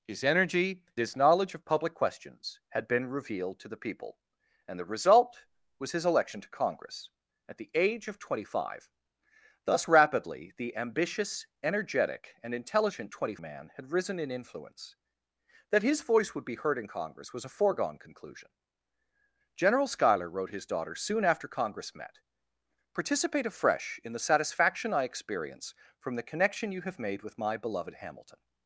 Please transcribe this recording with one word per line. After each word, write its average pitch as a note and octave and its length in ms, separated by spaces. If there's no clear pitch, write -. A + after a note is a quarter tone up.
His G2+ 160
energy F3+ 600
his A#2 180
knowledge E3+ 380
of D#3 100
public D#3+ 280
questions - 760
had A#2 180
been B2 200
revealed G#2 540
to A2 80
the G#2+ 80
people; - 420
and F2+ 120
the F2 60
result F#3 640
was C3 120
his E3 140
election B2+ 360
to - 80
Congress, - 640
at - 80
the D#3+ 180
age G3+ 320
of G#3 120
twenty A2 260
five. A1+ 440
Thus - 240
rapidly G#2+ 680
the A#2+ 200
ambitious, D3+ 720
energetic, C#3+ 800
and A#2+ 120
intelligent F#3 580
twenty A2 300
man D2 360
had C3 140
risen F3+ 280
in C#3+ 120
influence. - 640
That G#3 120
his D4 200
voice A3 320
would C#3+ 100
be A#2 120
heard C#3+ 220
in G#2 100
Congress D#2+ 460
was B2 120
a - 100
foregone A2+ 420
conclusion. - 520
General B3 320
Schuyler G2+ 420
wrote F#2 220
his G2 160
daughter E2 300
soon G#3+ 260
after E3 240
Congress G#2+ 480
met: - 240
"Participate C#4 540
afresh - 560
in A#2 80
the A#2 160
satisfaction E3+ 680
I C#3 120
experience E2+ 680
from B2+ 140
the A#2 120
connection G3 460
you F#3 80
have F#3 180
made G2+ 240
with G#2 160
my G#2+ 160
beloved F#2+ 400
Hamilton. - 440